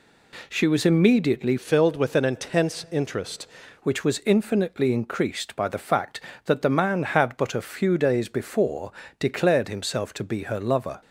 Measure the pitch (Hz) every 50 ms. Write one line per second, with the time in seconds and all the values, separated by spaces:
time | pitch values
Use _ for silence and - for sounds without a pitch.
0 | _ _ _ _ _ _ - - - - - - 165 160 156 147 - 175 165 165
1 | 175 226 247 226 165 143 120 - - 123 131 123 - - 160 151 160 165 151 143
2 | 143 127 - 151 131 131 127 - - - - 170 165 160 - - - - 170 147
3 | 143 - - 110 90 - - - - _ - - - - - _ _ 139 135 -
4 | - 147 139 - - 220 202 220 - - 233 208 185 - _ - 139 131 120 120
5 | 113 - - - 156 104 - - - - - - 101 98 - 101 - - - 110
6 | - - - - - - - - _ - 147 135 - 139 135 156 180 196 196 180
7 | 147 - - 156 139 127 120 - 139 - - 120 - - - - 196 190 180 160
8 | 143 139 123 120 113 - - 127 - - - 226 185 101 73 73 87 104 _ -
9 | - - _ _ - 131 - - - 180 165 135 - - 104 98 - - - 117
10 | 101 - - - 107 98 117 101 95 - 113 101 98 117 135 127 113 82 69 -
11 | _ _